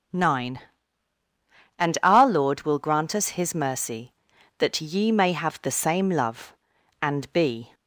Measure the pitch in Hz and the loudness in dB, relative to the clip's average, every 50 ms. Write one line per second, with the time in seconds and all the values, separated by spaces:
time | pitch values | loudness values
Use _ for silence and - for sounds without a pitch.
0 | _ _ - 180 180 165 143 127 123 123 131 - - _ _ _ _ _ _ _ | _ _ -4 0 0 2 0 0 -4 -6 -10 -12 -16 _ _ _ _ _ _ _
1 | _ _ _ _ _ _ _ _ _ _ _ - _ _ _ - 175 170 160 - | _ _ _ _ _ _ _ _ _ _ _ -20 _ _ _ -2 -2 0 0 2
2 | - 180 196 233 269 269 196 151 139 139 143 - - 156 147 143 - 151 151 151 | 4 6 8 8 8 6 4 2 2 2 0 -2 -2 -2 -2 -2 0 0 0 0
3 | 160 156 - 208 - - - - 180 165 - 170 143 135 131 - - - 117 113 | 0 -2 -4 -4 -4 -4 -4 -4 -4 -2 -2 -2 -2 -2 -4 -6 -6 -8 -8 -10
4 | 123 - _ _ _ _ _ _ _ _ _ _ 151 - - - 160 151 170 196 | -12 -16 _ _ _ _ _ _ _ _ _ _ -2 -2 -2 -4 -8 -4 -2 0
5 | 214 220 226 208 185 180 175 147 165 156 - - - 139 - - - 160 165 185 | 0 2 2 2 2 2 0 -2 -4 -6 -6 -4 -6 -6 -4 -2 -2 0 0 0
6 | 190 190 180 151 123 113 117 - - - - _ _ _ _ _ _ _ _ _ | 0 0 0 0 0 -2 -4 -10 -20 -20 -20 _ _ _ _ _ _ _ _ _
7 | - 147 143 143 131 - _ 170 165 139 117 113 117 - _ _ _ | -4 -2 -2 -4 -6 -2 _ 0 0 0 -2 -6 -12 -16 _ _ _